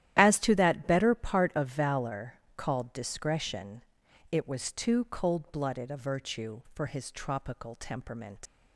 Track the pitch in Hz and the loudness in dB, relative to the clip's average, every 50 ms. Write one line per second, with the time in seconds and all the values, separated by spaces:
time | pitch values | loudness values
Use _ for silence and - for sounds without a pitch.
0 | _ _ _ - 196 208 208 - - - 214 185 185 170 - - 151 - 175 175 | _ _ _ 8 8 8 8 4 4 2 4 6 6 4 4 2 2 4 4 6
1 | 214 240 240 - - - - 190 180 175 - 156 143 127 123 147 147 143 143 135 | 6 4 2 2 -2 0 2 2 2 4 2 -2 -2 0 0 0 2 2 2 0
2 | 120 117 110 101 113 120 - _ _ _ _ - - 156 139 127 123 123 _ 131 | -2 -2 -4 -8 -8 -12 -14 _ _ _ _ -6 -2 -2 0 -2 -2 -4 _ -8
3 | 120 - - - - 151 156 160 - - - 95 95 101 104 120 - _ _ _ | -8 -8 -8 -4 0 0 0 0 -2 -6 -6 -8 -8 -10 -14 -14 -18 _ _ _
4 | _ _ - - _ - - 160 - - 139 127 - - - - - 233 233 240 | _ _ -20 -20 _ -2 -2 -2 -2 -2 -6 -6 -6 -8 -8 -4 0 2 2 2
5 | 233 - - - - 175 175 170 151 - - 151 143 135 127 127 120 127 143 139 | 0 -4 -4 -2 0 0 0 0 -4 -6 -4 -2 -2 -2 -2 -4 -6 -8 -8 -6
6 | 120 139 135 135 _ - - - 110 110 107 110 - - - - 151 127 - 139 | -4 -4 -4 -4 _ -8 -8 -6 -6 -8 -10 -12 -16 -16 -6 -6 -6 -4 -4 -8
7 | - - - - - - 139 139 - - 123 _ - 117 113 - - - - 123 | -8 -8 -12 -10 -6 -4 -4 -4 -4 -8 -10 _ -10 -14 -12 -14 -10 -8 -8 -8
8 | - - 120 117 107 101 101 - - _ _ _ _ _ _ | -8 -10 -10 -10 -10 -12 -14 -16 -18 _ _ _ _ _ _